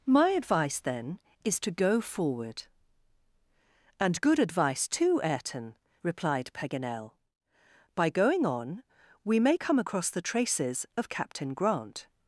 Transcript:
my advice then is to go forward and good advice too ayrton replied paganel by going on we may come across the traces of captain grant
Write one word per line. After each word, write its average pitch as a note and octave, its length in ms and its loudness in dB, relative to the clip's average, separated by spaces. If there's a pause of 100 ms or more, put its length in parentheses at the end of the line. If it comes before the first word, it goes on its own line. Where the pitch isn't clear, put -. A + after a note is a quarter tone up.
my C#4+ 260 6
advice F3 480 0
then B2 400 -6 (240)
is - 160 -2
to G#3 120 -4
go G3 300 2
forward B2 640 -4 (1400)
and F#3 240 0
good D4+ 180 4
advice E3 480 0
too F4 380 2
ayrton B2 520 -4 (280)
replied C#3 500 -2
paganel B2 600 -6 (840)
by E3+ 120 2
going A#3 380 2
on C3 380 -4 (400)
we A3 160 2
may C#4+ 180 4
come C#4 220 2
across F#3 280 -4
the E3+ 140 -6
traces D3+ 640 -2 (100)
of A#3 120 -4
captain - 440 -6
grant C#3 540 -2 (220)